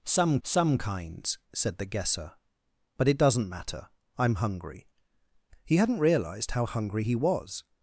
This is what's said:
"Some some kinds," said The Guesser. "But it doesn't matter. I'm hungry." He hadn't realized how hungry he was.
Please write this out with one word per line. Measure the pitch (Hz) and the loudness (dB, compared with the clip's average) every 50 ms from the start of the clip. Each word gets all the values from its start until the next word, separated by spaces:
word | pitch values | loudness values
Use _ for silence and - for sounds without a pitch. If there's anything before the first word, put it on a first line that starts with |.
| _ | _
"Some | - - 180 175 170 147 123 | -2 0 2 4 4 2 2
some | - - - 180 170 156 139 | 0 0 0 2 4 4 2
kinds," | 120 101 110 98 92 85 80 82 - - - - - _ _ - | 0 0 -2 -4 -6 -8 -10 -12 -10 -8 -8 -8 -8 _ _ -8
said | - - 113 85 | -4 -4 -4 -4
The | - 98 | -4 -8
Guesser. | 95 - 104 92 - - - 78 73 - _ _ _ _ _ _ _ _ _ _ _ _ | -6 -4 -4 -4 -4 -4 -6 -8 -14 -16 _ _ _ _ _ _ _ _ _ _ _ _
"But | - 127 | 2 2
it | 135 139 | 2 4
doesn't | 139 156 139 - 123 110 90 | 6 4 4 4 2 -2 -4
matter. | 90 87 - - - 69 - - _ _ _ _ _ | -6 -10 -10 -10 -10 -12 -14 -16 _ _ _ _ _
I'm | - 123 120 113 | 0 2 2 2
hungry." | 85 113 107 98 87 - - 65 - - _ _ _ _ _ _ _ _ _ _ _ _ _ - _ _ | 2 0 -2 -2 -4 -8 -10 -12 -14 -20 _ _ _ _ _ _ _ _ _ _ _ _ _ -20 _ _
He | - 160 | 2 2
hadn't | 175 220 226 247 185 | 4 4 2 2 2
realized | 151 160 170 139 87 78 90 107 - - | 4 4 4 4 0 -4 -6 -8 -6 -4
how | - 123 120 | 0 0 -2
hungry | 110 - 117 107 101 98 110 107 | 0 -2 -4 -4 -2 -2 -2 0
he | 113 120 | 0 0
was. | 117 135 175 185 - - - - - - _ _ _ | 2 2 0 0 -2 -4 -10 -14 -14 -14 _ _ _